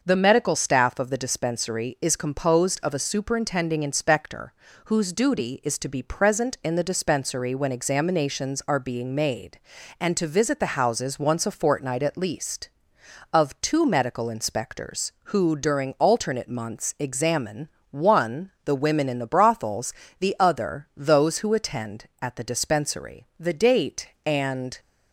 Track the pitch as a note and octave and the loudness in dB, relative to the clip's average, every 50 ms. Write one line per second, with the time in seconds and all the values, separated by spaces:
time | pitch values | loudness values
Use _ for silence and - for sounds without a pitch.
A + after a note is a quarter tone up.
0 | _ F3 F#3 F#3+ F#3+ G3 G#3+ A#3+ - F#3+ D#3+ - - - C#3+ C3 B2 B2 - - | _ 2 2 4 6 6 6 6 4 2 -2 -2 0 2 4 4 4 4 2 -4
1 | C3 B2 C3+ B2+ C3+ B2+ - - - B2 A#2+ A2+ - - A2 A2+ A2+ B2+ - _ | -4 -4 -4 -6 -4 -6 -4 -2 -2 -2 -2 -4 -6 -4 -4 -4 -4 -6 -6 _
2 | - E3 - - - D3+ C#3 - - E3+ E3 E3 F3+ F#3 - - - D3+ C#3 C#3 | -2 -2 -2 -2 -2 -6 -6 0 2 4 4 4 4 2 0 -2 -4 -4 -4 -4
3 | - - - G#3 G#3 - A#3 A#3 A3+ - F3+ F#3 E3+ E3 D#3+ D3+ D3 C#3+ C#3 - | -4 -2 -4 -4 -2 0 -2 -2 -2 -2 -2 -2 0 0 0 -2 -2 -2 -4 -2
4 | - - D#3 D#3 - - - A1 A1+ - _ _ _ - - - _ - A3 A3 | 2 2 2 2 2 -10 -14 -14 -14 -16 _ _ _ -20 -20 -20 _ 0 0 0
5 | G#3 F3+ E3+ - B3 C#4+ B3 - A#2+ A#2 C#3 - _ D3 - - - C#3 C#3+ C3 | 0 0 0 0 2 2 2 0 -2 -6 -8 -6 _ -6 -6 -4 -6 -6 -6 -8
6 | B2 _ - - G3 G#3 G#3+ G3+ A#3+ C4 - _ - D#3 E3 F3 E3+ F3+ F#3 - | -8 _ -2 2 2 2 4 2 -2 -4 -4 _ -4 -2 -2 0 -2 -2 -4 -2
7 | - - D3+ C#3 C3 - - B2+ B2 B2 C3 C3+ C#3+ C3+ B2+ A#2+ - C#3+ C3+ C#3 | 0 0 0 0 0 -4 -4 -4 -2 -2 -2 -2 -2 -2 -2 -4 -2 -2 0 0
8 | D#3 F3+ F#3 E3+ C#3+ C#3 - - C#3 C3 C#3 C3 - - D3 C#3 B2+ C3+ B2 A#2+ | 0 2 2 0 0 0 -2 -4 -6 -4 -6 -6 -2 -2 -2 -2 -2 -4 -6 -6
9 | B2 B2+ C3 D3 D3+ D3 B2 G#2 F#2 - - - _ _ - - - - - _ | -6 -4 -2 0 0 0 -2 -4 -10 -16 -20 -20 _ _ -20 -20 -20 -20 -10 _
10 | F3 E3+ F3 - F3 D#3 D3 G3 A#3 A3+ D4 _ - E3+ - D3 B2+ A#2+ A#2 A2 | -2 -2 0 0 -2 0 2 2 2 2 0 _ -2 -4 0 0 0 0 0 -2
11 | B2+ C3+ C#3 - D3 D3 D#3+ E3 - G#3 - - - D3+ C#3 - C#3 C3 B2 B2+ | -4 -6 -4 0 2 2 2 2 0 -4 -2 2 2 2 2 2 0 -4 -2 0
12 | D3 C#3+ - F3 F3+ F#3 C3+ - - - - - - - _ _ _ _ _ _ | -2 -2 -2 -2 -4 -4 -4 -6 -8 -10 -10 -10 -12 -16 _ _ _ _ _ _
13 | - - - - - _ - D#3+ D3+ C#3 - _ - - - D#4+ E4+ C4+ F3+ C#3 | -20 -20 -20 -20 -12 _ 4 4 4 4 -2 _ -4 0 2 2 4 4 4 2
14 | B2 B2 _ - A#2 A#2 A2+ A2 - - _ A2+ A2+ _ - - - - - - | 0 0 _ -6 -6 -6 -6 -6 -6 -4 _ -4 -6 _ -10 -12 -12 -10 -8 -8
15 | - - _ _ _ - - G3+ F3+ D#3+ D#3 D3 C#3 D3+ C#3+ C#3 C3+ C3 - _ | -8 -8 _ _ _ -2 0 2 2 2 2 0 0 0 0 0 -2 -4 0 _
16 | D3 F#3 A3+ A#3+ - E3+ C3+ B2 - - A#2+ A#2+ A#2 A2+ A2 - - - - _ | 4 4 4 4 2 -4 -4 -6 -6 -6 -6 -6 -6 -6 -8 -6 -8 -8 -4 _
17 | D3 C3+ C3+ B2+ D#3 E3 E3 D3+ A#2+ G2+ G#2+ G#2+ D#3 - _ _ _ _ - C#3 | -6 -6 -2 0 0 2 2 0 -2 -6 -8 -12 -14 -14 _ _ _ _ -6 2
18 | D#3 G3+ A3 E3+ A#2+ A2+ A#2 D3+ F#3+ F#3+ _ _ _ - C#3+ C3 C#3 D3+ D#3 D3+ | 4 4 4 4 4 0 -4 -8 -8 -10 _ _ _ -2 0 2 2 2 2 2
19 | C#3 C3+ B2 B2 A#2+ A2+ - F3 G#3 A3+ A3+ - - G#2+ G#2 G#2+ B2 - - - | 0 -2 -2 -4 -4 0 4 6 6 6 4 2 -4 -6 -4 -6 -6 -8 -12 -14
20 | - - _ _ F#3 G3 - - G3 F3+ D#3 - G#2+ D2+ C#2+ C#3 - _ _ - | -20 -20 _ _ -2 -2 2 4 4 4 4 2 -4 -6 -6 -10 -12 _ _ -6
21 | C#3+ D3 D#3 C#3+ D3 E3 D#3 - - G#3 A3 G#3+ - - - B2 A2 G#2+ G2+ A2 | 2 4 6 6 6 4 0 -2 -2 0 0 -2 -2 -4 -6 -8 -8 -8 -12 -14
22 | - - _ _ - B2 _ - A#2 - A#2+ - - _ D#3 D3+ D3 - - - | -16 -20 _ _ -8 -8 _ -8 -8 -6 -4 -6 0 _ 0 0 0 -2 -6 -8
23 | C2 A#1 B1 - - _ _ _ E3 F3 E3 D3 G#3 A#3+ C4 A3 D3+ A2+ _ - | -10 -14 -16 -18 -20 _ _ _ -4 -4 0 2 4 4 4 4 2 -2 _ -10
24 | - - _ _ _ D3+ D3 C#3+ C#3 C3+ C3 C3 B2+ B2+ - - _ _ _ _ | -14 -14 _ _ _ 0 0 0 0 -2 -2 -4 -6 -8 -10 -14 _ _ _ _
25 | _ _ | _ _